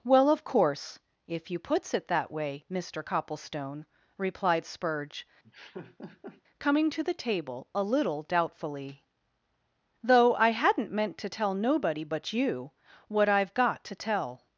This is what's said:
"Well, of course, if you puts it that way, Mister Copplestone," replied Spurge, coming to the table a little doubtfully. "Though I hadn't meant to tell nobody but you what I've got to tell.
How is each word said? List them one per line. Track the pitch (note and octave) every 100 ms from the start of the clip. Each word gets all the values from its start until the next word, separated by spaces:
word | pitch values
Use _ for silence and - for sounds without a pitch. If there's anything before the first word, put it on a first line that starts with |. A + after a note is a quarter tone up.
"Well, | A#3+ C4 C#4
of | D4+
course, | - A#3+ D#3+ C#3 - - _ _ -
if | E3 -
you | E3+
puts | - D#4 -
it | G#3 -
that | E3 C3
way, | D#3 D3 C#3+ _
Mister | F#3 - D#3
Copplestone," | D3+ F3 - D3+ - D3+ C#3 D3 D#3 _ _ -
replied | F#3+ - F#3+ E3
Spurge, | - - E3 D3+ D3 - - _ _ - - F3+ - _ - - - - _ _
coming | D4 D4 D#4
to | D4+
the | D#4
table | F4 B3 F#3+ D3 B2 -
a | G3+
little | G3+ C4+ A3+ D3+
doubtfully. | D#3 F3 E3 _ D#3 C#3+ C#3 C#3 _ _ _ _ _ _ _ _ _ _
"Though | A3+ B3+ A#3+
I | - A3+
hadn't | A3+ D4+ G#4+ A3
meant | G#3 G#3+ -
to | G3
tell | - G#3 G3
nobody | A3+ D#4 F#3+ D3+
but | D3+ D#3 -
you | A3 C4+ B2+ C3 _ _ - _
what | G#3 G#3
I've | G3+ F#3+ -
got | B3 D#3
to | -
tell. | F#3+ A3+ G#3 C3 B2+ _